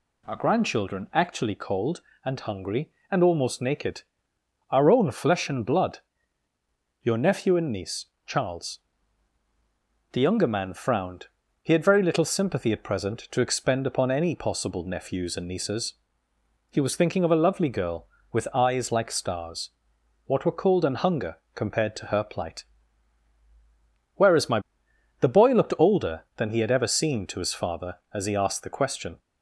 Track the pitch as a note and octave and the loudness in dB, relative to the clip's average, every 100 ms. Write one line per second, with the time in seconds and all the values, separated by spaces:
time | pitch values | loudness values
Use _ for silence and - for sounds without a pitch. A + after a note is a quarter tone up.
0 | _ _ - G#2+ C#3+ A3+ G#3+ A2+ F#2+ G2 | _ _ -12 -2 2 2 2 0 -2 -6
1 | G#2+ D#3 F3 - A#2 F#2+ - F#2+ A#2+ F3 | -2 -2 -2 -2 -4 -4 -4 -2 -2 -6
2 | _ _ C3+ C3+ - G2 F#2+ A2+ D#3 _ | _ _ -8 -6 -6 -6 -4 -4 -6 _
3 | _ F#3+ F3+ E3 B2 - B2+ D3 - - | _ 4 4 4 0 -2 -4 -2 -4 -6
4 | _ _ _ _ _ _ _ C3 D3 B3 | _ _ _ _ _ _ _ 4 6 6
5 | E3+ - C3+ F3 - C3+ A2 E3 B2 - | 4 0 0 0 -2 -4 0 0 0 -6
6 | _ _ _ _ _ _ _ _ _ _ | _ _ _ _ _ _ _ _ _ _
7 | A#2 A2+ D#3+ G3 G3 F3 D#3+ G2+ F2 - | -2 2 2 0 2 2 0 -4 -6 -10
8 | - _ - D3+ G#2 F2 - - _ _ | -12 _ -6 -4 -4 -8 -12 -14 _ _
9 | _ _ _ _ _ _ _ _ _ _ | _ _ _ _ _ _ _ _ _ _
10 | _ - D3 A3+ D3 G#2 F#2+ F#2+ - A2 | _ 0 2 2 2 0 -4 -6 -2 -2
11 | F2+ F2+ - _ _ _ - D#3+ E3+ G3+ | -4 -12 -20 _ _ _ 0 2 4 4
12 | F3 - D3+ - G3 C#3+ A#2+ G#2 - G2 | 4 2 0 0 -2 0 0 -2 -2 -4
13 | G2 A2 - - A#2+ - - C3 C3 - | -2 -6 -6 -2 0 0 0 0 -2 0
14 | B2+ C3+ F3 - A2 F#2+ G2+ F2+ F2 F2 | 0 0 0 -2 -4 -4 -4 -6 -6 -8
15 | - B2 F2 - F2 F#2 - G#2+ - _ | -6 -6 -4 -6 -8 -8 -6 -6 -6 _
16 | _ _ _ _ _ _ _ - C3 - | _ _ _ _ _ _ _ 0 0 2
17 | F3 F#3+ E3+ E3 E3 F#3+ D3+ G#2 F2 E2+ | 2 2 2 4 4 2 -2 0 -4 -4
18 | - _ _ A#2 - C3 B2+ B2+ A#2 A2+ | -10 _ _ -4 -2 2 2 0 0 -2
19 | A2+ - - F2 E2 E2+ - _ _ _ | -2 -6 -6 -6 -8 -10 -12 _ _ _
20 | _ _ - C3+ E3+ E3 G3 F#3 D#3 C3 | _ _ -4 0 0 0 2 2 2 0
21 | F#3 D#3+ F2 - _ - G#2+ - G#2+ - | 0 0 -4 -10 _ -6 -4 0 -2 -4
22 | - G#2 G#2+ - E2 - - _ _ _ | -4 -2 -2 -8 -8 -10 -20 _ _ _
23 | _ _ _ _ _ _ _ _ _ _ | _ _ _ _ _ _ _ _ _ _
24 | _ - F#3+ E3 - A2+ - _ _ _ | _ 2 4 4 2 -2 -4 _ _ _
25 | _ _ C#3+ F#3+ B3 A#3 - - F3 F#3+ | _ _ 4 6 6 6 2 4 4 4
26 | F#2+ D#2+ _ - A2 A2+ A2 B2+ A#2 - | -2 -6 _ -6 -2 0 0 0 0 0
27 | D#3+ A#2+ F#2 - F2 - F#2+ E2+ F2+ - | 0 -2 -4 -6 -6 -4 -4 -4 -8 -12
28 | _ G#2 G2 G2+ G2 - - - C3+ - | _ -6 -2 0 0 -2 -10 -4 -4 -4
29 | F2+ - _ _ | -10 -12 _ _